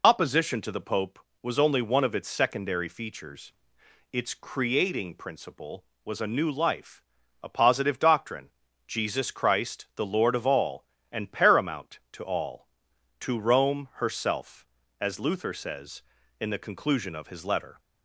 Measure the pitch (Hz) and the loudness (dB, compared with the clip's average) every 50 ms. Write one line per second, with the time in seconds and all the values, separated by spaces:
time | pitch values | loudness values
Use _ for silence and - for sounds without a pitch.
0 | - 214 240 - 175 135 113 160 156 - 135 110 - 110 95 101 - - 107 98 | 8 6 6 6 2 2 2 2 2 2 -4 -4 -4 -4 -6 -6 -2 0 0 0
1 | 95 92 _ - _ _ _ _ - 123 120 135 147 156 139 127 117 107 120 139 | 0 0 _ -20 _ _ _ _ -8 -2 2 4 4 4 4 2 0 2 2 2
2 | 139 120 104 101 - - - - 135 - - 107 98 95 90 87 87 85 - - | 2 2 0 -2 -4 -4 -2 -2 -2 0 0 -6 -4 -4 -2 -4 -4 -6 -8 -10
3 | 113 110 - - 80 73 71 - - - _ _ _ _ _ _ _ _ _ _ | -12 -10 -10 -12 -14 -14 -16 -16 -20 -20 _ _ _ _ _ _ _ _ _ _
4 | _ _ - 123 120 - - _ - - - 139 127 120 127 143 180 196 156 117 | _ _ -6 -6 -4 -4 -10 _ -12 -8 -4 -2 -2 0 2 0 0 0 -2 -6
5 | 98 87 82 - - 92 82 - - - 78 _ 78 73 85 95 _ _ _ _ | -6 -8 -10 -10 -12 -12 -12 -12 -14 -16 -14 _ -12 -12 -12 -12 _ _ _ _
6 | _ 107 107 - 113 104 113 135 165 156 139 139 165 156 101 71 - - - - | _ -8 -6 -4 -4 -4 -2 -2 -2 -2 -2 0 0 0 -2 -4 -10 -20 -20 -20
7 | _ _ _ _ _ _ _ _ - - - - 120 123 127 127 135 139 135 - | _ _ _ _ _ _ _ _ -16 -10 2 6 6 6 6 6 2 0 0 4
8 | 156 160 160 143 - - 92 73 67 _ _ _ _ _ _ _ _ - - 113 | 4 4 4 4 2 -10 -12 -12 -14 _ _ _ _ _ _ _ _ -8 -4 -4
9 | 110 104 101 131 123 - - - - 107 98 101 117 - - - - _ _ - | -4 -2 -2 -4 -4 -4 -4 2 4 4 4 4 0 -4 -10 -14 -18 _ _ -4
10 | 107 98 98 110 113 120 123 123 110 131 139 123 90 73 67 69 _ _ _ _ | -4 0 2 4 4 4 4 2 2 2 2 2 2 0 -4 -10 _ _ _ _
11 | _ _ - 113 104 95 - - 175 208 196 131 95 87 78 73 71 _ - - | _ _ -8 -8 -8 -8 0 4 6 8 8 6 4 0 -6 -8 -12 _ -20 -20
12 | _ _ - - 87 - 92 85 78 69 64 - _ _ _ _ _ _ _ _ | _ _ -14 -12 -6 -2 -2 -2 -2 -4 -8 -14 _ _ _ _ _ _ _ _
13 | _ _ _ _ - - 123 113 101 117 123 131 139 139 143 143 139 131 _ - | _ _ _ _ -6 -4 -4 0 2 4 4 4 4 2 0 -4 -8 -12 _ -4
14 | 120 113 - - - 110 82 67 - - - - _ _ _ _ _ _ _ _ | -4 -4 -4 -2 -2 -2 -2 -2 -6 -14 -20 -20 _ _ _ _ _ _ _ _
15 | 101 101 92 - 107 151 185 180 - 101 87 - - 87 76 69 71 71 - - | -6 -4 -4 -2 -2 -2 -2 -2 -4 -8 -8 -6 -8 -8 -8 -8 -12 -16 -18 -18
16 | _ _ _ _ _ _ _ _ 110 107 104 101 - 113 98 - - 147 143 123 | _ _ _ _ _ _ _ _ -6 -4 -4 -6 -6 -10 -12 -4 0 0 0 0
17 | 95 95 80 78 73 - 92 80 82 98 101 85 - 67 69 _ _ _ _ _ | 0 -6 -8 -10 -10 -12 -14 -10 -2 -2 -2 -2 -2 -8 -20 _ _ _ _ _